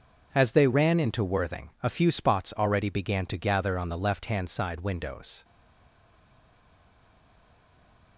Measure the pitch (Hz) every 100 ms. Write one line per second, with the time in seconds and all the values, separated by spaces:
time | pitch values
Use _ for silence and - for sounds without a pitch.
0 | _ _ _ 139 131 151 139 135 156 170
1 | 131 - 95 92 85 - - _ 120 -
2 | 170 - 135 98 - - 104 101 101 101
3 | 92 98 92 87 104 98 95 90 87 85
4 | 101 98 - 104 90 - 92 85 95 90
5 | 73 - - - - _ - _ - _
6 | _ - _ - _ _ _ _ - _
7 | _ _ _ _ _ _ _ _ _ -
8 | _